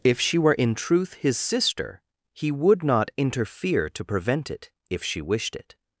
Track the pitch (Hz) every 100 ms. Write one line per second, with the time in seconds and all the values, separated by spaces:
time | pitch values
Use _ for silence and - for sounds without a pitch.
0 | 127 123 - 170 156 - 120 110 - 175
1 | 185 - 143 117 - 247 - - 55 95
2 | _ _ _ - 151 143 175 208 156 117
3 | 107 - 139 123 110 - 185 139 78 -
4 | 87 101 95 147 143 - - _ _ 87
5 | - 90 76 110 - - - - _ _